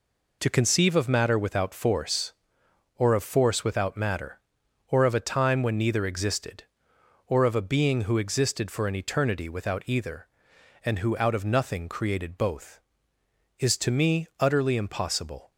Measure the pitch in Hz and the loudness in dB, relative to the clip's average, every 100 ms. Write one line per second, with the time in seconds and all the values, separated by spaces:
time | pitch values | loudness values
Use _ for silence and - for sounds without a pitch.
0 | _ _ _ _ - - 117 - 180 165 | _ _ _ _ 0 2 2 4 4 2
1 | 123 120 117 113 101 98 95 - 120 92 | 2 2 2 2 0 -2 -4 0 0 0
2 | 71 - - _ _ _ _ _ _ _ | -2 -6 -6 _ _ _ _ _ _ _
3 | 120 110 - 135 123 - 113 107 98 - | 2 2 2 2 4 2 -2 -2 -2 -2
4 | 107 90 71 - _ _ _ _ _ 131 | -2 -2 -8 -16 _ _ _ _ _ 2
5 | 131 113 - 135 131 131 120 110 113 110 | 4 2 -2 0 2 2 0 0 0 0
6 | 95 90 101 - - - _ _ _ _ | -2 -2 -2 -2 -8 -18 _ _ _ _
7 | _ _ _ 127 127 113 98 139 143 131 | _ _ _ 2 2 0 0 2 2 2
8 | 104 113 104 - 135 - 104 - 104 95 | 0 0 0 0 -2 -2 -6 -2 -2 -2
9 | - - 135 90 82 87 104 95 - 127 | -4 0 0 -2 -6 -6 -4 -4 -2 -2
10 | 90 80 - _ _ - - _ 123 104 | -4 -12 -18 _ _ -20 -20 _ -4 0
11 | 113 110 113 113 104 123 - 92 85 - | 0 2 0 0 0 0 0 -6 -8 -4
12 | 110 98 87 85 107 73 - - _ _ | -2 -2 -6 -2 -4 -4 -14 -20 _ _
13 | _ _ _ _ _ _ 127 - - 123 | _ _ _ _ _ _ -2 0 0 2
14 | 160 160 165 _ 139 143 135 120 101 - | 2 2 -4 _ 2 2 2 0 -2 -4
15 | 90 - 80 69 - | -4 -4 -6 -12 -14